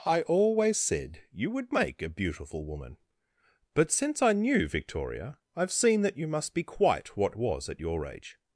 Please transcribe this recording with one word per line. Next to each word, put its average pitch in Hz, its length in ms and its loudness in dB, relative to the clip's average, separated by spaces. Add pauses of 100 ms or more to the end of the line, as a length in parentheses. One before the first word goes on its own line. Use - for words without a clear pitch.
"I 165 180 4
always 214 540 4
said - 440 -2 (100)
you 165 200 -4
would 254 200 -6
make 285 300 0
a 82 80 -4
beautiful 80 560 -4
woman. 73 320 -10 (760)
But 160 180 2
since 294 300 0
I 233 120 6
knew 214 340 2
Victoria, 71 720 -6 (160)
I've 180 160 -2
seen 220 300 4
that 202 160 0
you 165 100 -4
must 151 260 -4
be 170 100 0
quite - 520 0
what 98 200 0
was 98 340 -2
at - 100 -8
your 82 260 -2
age." - 320 -14 (180)